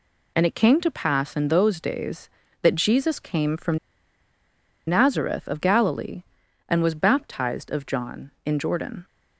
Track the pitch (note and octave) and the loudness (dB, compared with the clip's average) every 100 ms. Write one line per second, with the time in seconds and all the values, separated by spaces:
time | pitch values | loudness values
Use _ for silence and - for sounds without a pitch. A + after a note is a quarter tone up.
0 | _ _ _ - E3+ - A3 D4+ E4+ - | _ _ _ 0 0 4 4 6 2 -2
1 | D#3+ C#3 C#3 D3+ D3 E3 G#3+ E3 - - | 0 0 0 -2 2 2 2 0 -6 -4
2 | - F3 - _ _ _ E3+ E3 - B3 | -6 -8 -14 _ _ _ 0 2 2 2
3 | D#4+ - - E3 D3+ D#3+ - D#3+ _ _ | 0 -4 -4 -2 0 -2 -2 -4 _ _
4 | _ _ _ _ _ _ _ _ - F3+ | _ _ _ _ _ _ _ _ -2 2
5 | C#4 F3+ - - - D#3 F3+ G#3+ G3+ - | 2 2 -2 -4 -6 -2 2 2 2 -2
6 | - F3+ _ _ _ _ _ E3+ E3 D#3 | -8 -12 _ _ _ _ _ 0 0 2
7 | F#3+ C#4 - - B2 B2+ - D3 C3+ B2+ | 2 2 -2 -4 -4 -4 -6 -8 -4 -6
8 | A#2+ B2+ C#3 _ - D3+ D#3+ F3 - F3+ | -6 -10 -16 _ -4 -2 -2 -4 -6 -10
9 | F3 _ _ | -16 _ _